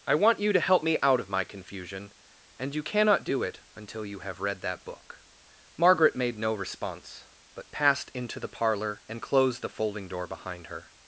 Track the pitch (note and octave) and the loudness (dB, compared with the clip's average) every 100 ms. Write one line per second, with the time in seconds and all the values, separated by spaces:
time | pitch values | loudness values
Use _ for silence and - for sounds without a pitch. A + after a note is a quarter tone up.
0 | - D3+ G#3 G#3 G#3 F#3 F#3+ F#3 D#3+ D#3+ | 0 4 4 4 2 2 4 4 4 2
1 | C#3 B2+ F#2+ F#2+ F#2 G2 F2+ G2 F2+ F#2+ | 4 4 2 -2 -2 -8 -10 -10 -8 -10
2 | G2+ - - - _ - C3+ D3 D3+ G#3 | -12 -18 -20 -20 _ -8 -6 -6 -2 2
3 | G#3+ F#3+ B2+ C#3 F#2 - - - G#2+ A2 | 4 4 2 -2 -2 -6 -20 -16 -12 -8
4 | G#2+ G2 F#2+ F#2 G2 G2 F#2 F2+ - E2+ | -8 -8 -8 -4 -4 -2 -6 -6 -10 -14
5 | - - - _ _ - - - E3+ E3+ | -16 -20 -20 _ _ -20 -20 2 4 6
6 | D#3 B2+ B2 G#2+ A2 G#2+ F#2+ - G2+ F2 | 4 4 -4 0 -2 -2 -4 -6 -6 -6
7 | - - - - _ - - - D3 C#3+ | -14 -20 -20 -20 _ -16 -12 0 2 2
8 | - B2+ B2 B2+ A2+ - A2+ G#2+ G#2+ G#2 | -4 -8 -8 -6 -8 0 0 2 -2 -6
9 | - A#2 - C3+ C3 A#2+ G#2+ - G#2+ G#2 | -10 -10 2 4 4 0 -8 -2 -2 -2
10 | F#2 F2+ F2+ - F#2 F2+ E2+ E2 - _ | -6 -6 -6 -8 -8 -10 -10 -12 -14 _